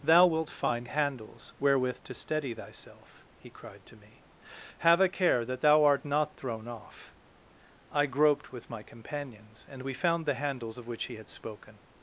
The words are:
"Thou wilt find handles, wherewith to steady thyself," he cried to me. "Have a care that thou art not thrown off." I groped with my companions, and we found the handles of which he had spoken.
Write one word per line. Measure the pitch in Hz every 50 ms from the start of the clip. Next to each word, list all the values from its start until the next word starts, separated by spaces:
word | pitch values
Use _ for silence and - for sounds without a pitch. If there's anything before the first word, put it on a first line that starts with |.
| -
"Thou | 147 160 175 185
wilt | 180 160 160 160 -
find | - - - - 117 120 120
handles, | 117 131 151 147 143 139 120 110 104 113 117 - - - -
wherewith | 139 139 139 131 127 127 123 - _
to | - 123
steady | - - - 156 151 147 131 113
thyself," | 110 98 104 - - - 120 110 113 - - - - - _ -
he | _ - 117
cried | - - - 110 98 104 -
to | - -
me. | 107 104 104 - - - _ _ _ - - - - - - - -
"Have | - 165 170 170
a | 190 180
care | - - 185 170 139 120 117
that | 117 127 123
thou | - 151 151 156 151
art | 147 143 135 -
not | 143 143 151 151 - -
thrown | - - 127 113 110 110
off." | 120 120 110 101 - - - - - - - _ - _ _ _ - - - - - - _ _ _
I | - 147 147
groped | 139 135 139 151 151 147 143 - -
with | - 123 - -
my | 123 107 107
companions, | - 127 117 110 - 147 147 143 135 113 104 107 107 110 - - -
and | 139 131
we | 127 135
found | 127 - - 170 170 170 160
the | 151 127
handles | 117 147 143 139 127 120 113 110 123
of | 113
which | 117 117 113 -
he | - 120
had | 107 107 -
spoken. | - - - 117 107 101 - - 107 101 - _ _ -